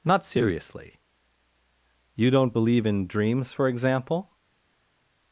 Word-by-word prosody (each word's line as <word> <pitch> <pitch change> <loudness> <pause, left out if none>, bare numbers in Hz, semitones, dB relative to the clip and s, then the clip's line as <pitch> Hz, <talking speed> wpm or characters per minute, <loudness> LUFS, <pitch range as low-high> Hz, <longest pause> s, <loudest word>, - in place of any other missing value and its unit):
"Not 190 +3 +3
seriously." 110 - -3 1.2
"You 120 +3 +3
don't 130 -4 +3
believe 115 0 +2
in 100 -3 -1
dreams, 115 +7 -2
for 135 -2 0
example?" 130 - -2
125 Hz, 100 wpm, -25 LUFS, 110-135 Hz, 1.2 s, Not